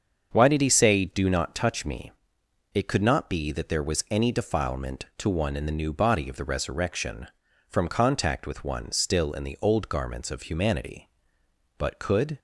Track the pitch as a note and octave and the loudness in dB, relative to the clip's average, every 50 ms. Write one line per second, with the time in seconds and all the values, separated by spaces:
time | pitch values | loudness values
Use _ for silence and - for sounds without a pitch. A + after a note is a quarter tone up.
0 | _ _ _ _ _ _ - A2 A#2+ C#3 D3+ C#3+ C#3+ B2+ - - B2 A2 G#2 G2 | _ _ _ _ _ _ 4 6 6 6 6 4 4 4 6 6 6 6 6 4
1 | F#2+ F2+ _ - F#2+ F#2 F#2 F2 D#2 - - - - A#2 - - - D2 C2 - | 2 0 _ 2 2 4 4 2 0 -2 -4 -2 -2 -2 -2 -2 -6 -6 -6 -8
2 | - - _ _ _ _ _ _ _ _ _ _ _ _ _ G#2 - - - G2 | -10 -16 _ _ _ _ _ _ _ _ _ _ _ _ _ -2 -2 0 0 2
3 | F#2+ A2+ C#3 - - _ F#2+ E2 D2+ D2+ C#2 - D2+ - E2+ D#2 C#2+ D2+ D#2 - | 4 4 2 2 0 _ -4 -2 -2 -2 -4 -4 -4 -2 -2 -2 0 0 -2 -4
4 | - _ G#2+ G#2+ A#2 A#2+ A#2+ A#2+ - - - - C#2 B1+ B1+ C2 C2+ C2 C2 - | -4 _ 0 2 2 2 0 -2 -4 -2 -2 -2 -2 -2 -4 -4 -6 -8 -8 -10
5 | - _ _ - - G#2+ F#2 D#2+ D2+ C#2+ C#2+ C#2+ D2+ D#2 D#2 D#2 D#2 D#2 D2 - | -12 _ _ -4 -2 0 0 2 0 -2 -2 -2 -2 -2 -2 -2 -2 -4 -2 0
6 | G#2 A#2 A2+ E2 C2+ C2 C2 - C#2+ C#2 C2+ C2 - - C2 D2+ F2+ F2 - - | 2 2 2 0 -2 -6 -8 -8 -4 -4 -4 -4 -4 -6 -4 -4 -4 -4 -4 -6
7 | - - G#1 A1 - - _ _ _ _ _ _ _ _ - G#2+ F2 E2+ - - | -6 -6 -8 -10 -14 -16 _ _ _ _ _ _ _ _ -2 -2 0 0 2 2
8 | A#2+ B2+ C#3+ - - E2 C2 - - D2+ C#2 - - C#2+ C2+ A#1 A1 - - - | 2 2 2 2 0 -2 -2 -2 -6 -10 -10 -8 -6 -6 -6 -6 -6 -4 -4 -4
9 | - - G2 F2 D#2+ D2 - - C#2+ C#2 - - - G#2 A2 A2 F#2 - - D2 | 0 0 2 0 0 0 -4 -6 -6 -8 -8 -2 2 2 2 2 0 -2 -4 -4
10 | B1+ A#1+ A#1+ B1 - - C2+ - - - D#2+ D#2+ G2 A2+ G2 C#2+ - - - - | -4 -4 -8 -8 -8 -8 -10 -10 -8 -6 -2 0 0 0 0 0 -4 -8 -14 -16
11 | - _ _ _ _ _ _ _ _ _ _ _ _ _ _ _ D2 C2+ - _ | -18 _ _ _ _ _ _ _ _ _ _ _ _ _ _ _ -4 -4 -4 _
12 | - - G2+ G#2 C#3 D3+ D3+ - | 0 2 2 2 2 0 -4 -8